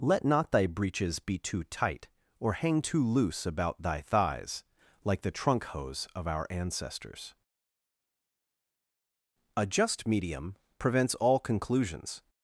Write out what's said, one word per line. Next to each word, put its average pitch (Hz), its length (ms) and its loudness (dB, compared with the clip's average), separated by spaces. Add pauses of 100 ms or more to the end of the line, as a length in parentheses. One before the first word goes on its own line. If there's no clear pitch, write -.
Let 175 220 4
not 151 240 4
thy 101 160 6
breeches 90 540 -2
be 98 180 -2
too 87 260 -4
tight, - 460 -4 (300)
or 113 140 0
hang 160 280 2
too 151 260 2
loose 113 400 2
about 85 380 -2
thy 80 180 -2
thighs, 73 640 0 (400)
like 98 200 0
the 92 140 -4
trunk 127 280 0
hose 67 500 -8
of 87 100 -8
our 78 240 -2
ancestors. - 840 -6 (2250)
A 104 120 2
just 208 400 0
medium 90 480 0 (240)
prevents 127 340 2
all 127 240 4
conclusions. 107 840 -2 (200)